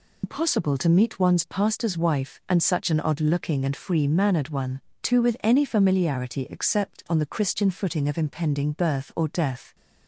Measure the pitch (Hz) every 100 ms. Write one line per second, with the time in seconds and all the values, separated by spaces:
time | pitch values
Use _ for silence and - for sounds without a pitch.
0 | _ _ - - 330 220 151 135 165 175
1 | 226 - 180 175 - - 214 - 220 165
2 | 170 143 135 - - 175 - 175 - 156
3 | 156 147 151 175 - 143 135 139 - 165
4 | 143 160 208 175 139 143 131 131 - -
5 | - 247 240 226 214 254 285 214 196 190
6 | 170 127 127 - 127 - - 208 202 -
7 | - 160 151 - 202 - 196 - 180 156
8 | 143 147 151 - 160 139 147 151 170 139
9 | - - 160 - 143 127 - _ _ _